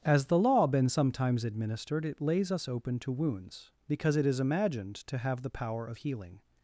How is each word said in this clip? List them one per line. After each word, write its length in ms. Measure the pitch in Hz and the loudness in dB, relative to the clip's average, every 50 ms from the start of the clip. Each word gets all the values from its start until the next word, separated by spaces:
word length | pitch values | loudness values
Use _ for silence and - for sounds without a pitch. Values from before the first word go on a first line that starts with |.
| _ | _
'As 220 | 160 147 143 135 | 4 4 4 4
the 140 | - 175 170 | 4 4 6
law 260 | 208 254 269 240 170 | 6 6 6 6 4
been 240 | 139 131 135 131 | 4 4 4 4
sometimes 560 | 127 - 160 143 131 123 - 131 127 123 117 113 | 4 4 4 2 2 2 0 0 0 2 0 -2
administered, 640 | 117 104 110 113 107 113 113 - - 147 156 156 | -4 -4 -2 -2 -2 -4 -6 -6 -6 -4 -4 -4
it 160 | 156 135 _ | -6 -6 _
lays 300 | 147 151 165 185 202 175 | -2 0 0 0 0 0
us 180 | 190 170 - 131 | -2 -4 -4 -4
open 300 | 123 120 _ 127 123 117 | -6 -6 _ -4 -4 -4
to 100 | - 131 | -4 -4
wounds, 600 | 127 131 165 156 113 92 92 92 - - - _ _ _ _ | -4 -2 -2 -2 -2 -4 -10 -14 -18 -18 -20 _ _ _ _
because 280 | - 147 - - 156 147 | -4 -4 0 0 0 2
it 100 | 151 139 | 2 2
is 140 | 139 131 127 | 2 0 0
imagined 560 | 131 135 151 185 214 196 143 113 98 98 104 | 0 0 0 0 0 -2 -2 -4 -8 -10 -12
to 220 | - - - 139 | -14 -12 -8 -8
have 260 | 123 113 131 131 123 127 | -6 -4 -4 -4 -4 -6
the 60 | 131 | -10
power 360 | - - 120 113 113 113 117 | -8 -6 -6 -6 -6 -6 -8
of 160 | 113 117 | -10 -12
healing. 440 | - - 147 131 110 95 87 85 104 _ _ _ _ | -8 -6 -6 -6 -6 -10 -16 -18 -20 _ _ _ _